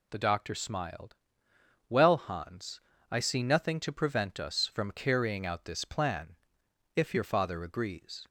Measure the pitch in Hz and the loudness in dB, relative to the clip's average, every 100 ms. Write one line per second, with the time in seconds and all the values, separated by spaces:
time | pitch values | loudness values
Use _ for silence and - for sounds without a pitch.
0 | _ 107 107 104 - - - 98 87 - | _ 0 2 2 0 -8 -4 -4 -6 -10
1 | - _ _ _ _ _ _ _ _ 123 | -16 _ _ _ _ _ _ _ _ 8
2 | 160 160 - 90 73 92 - - _ _ | 8 6 0 -8 -8 -12 -14 -14 _ _
3 | _ 117 - 131 123 156 - 160 - 147 | _ -2 0 0 2 2 2 -4 -6 -2
4 | 151 123 101 - 76 - - - 104 - | 0 0 -2 -4 -6 -2 -2 -2 -4 -2
5 | 135 127 117 101 92 85 - 82 - - | 0 2 2 -2 -4 -6 -6 -8 -6 -2
6 | 147 85 80 - _ _ _ _ _ - | -2 -2 -8 -20 _ _ _ _ _ -2
7 | - 120 104 107 90 85 87 117 110 85 | 0 0 2 0 2 -2 -4 -4 -4 -6
8 | - - - | -12 -16 -14